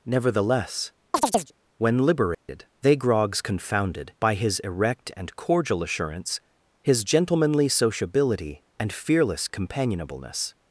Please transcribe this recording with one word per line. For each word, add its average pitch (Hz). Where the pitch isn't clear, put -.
Nevertheless, 117
when 113
liberated, 117
they 143
grogs 110
confounded 95
by 110
his 101
erect 101
and 92
cordial 143
assurance, 82
his 120
gentlemanly 151
sociability 104
and 104
fearless 147
companionableness. 82